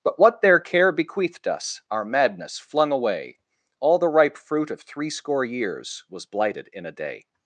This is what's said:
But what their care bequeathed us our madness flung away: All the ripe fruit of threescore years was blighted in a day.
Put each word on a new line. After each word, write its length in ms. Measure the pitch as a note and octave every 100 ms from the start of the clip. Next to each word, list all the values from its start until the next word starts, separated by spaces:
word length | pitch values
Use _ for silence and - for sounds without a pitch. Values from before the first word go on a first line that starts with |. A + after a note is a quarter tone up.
But 140 | - -
what 240 | A3 A3+
their 180 | G3+ E3+
care 320 | - F3 F#3+
bequeathed 560 | D#3 D#3+ - F3+ - -
us 340 | D#2 - - _
our 140 | G#2+
madness 520 | G#2 C#3 B2+ F#2+ D#2 -
flung 340 | - D3 D3+
away: 460 | C#3 A#2 F2 B1+ - _ _ _ _
All 200 | C#3+ F3
the 100 | E3
ripe 260 | D#3 D3+
fruit 360 | - _ D3+ D3+
of 100 | -
threescore 640 | - C#3+ D3+ - - C#3
years 600 | B2 B2 G#2 C#2 A#1 - _
was 160 | F2+
blighted 460 | - G2+ G#2+ D2 -
in 140 | F#2+ E2+
a 40 |
day. 340 | D2+ D2+ A1 _ _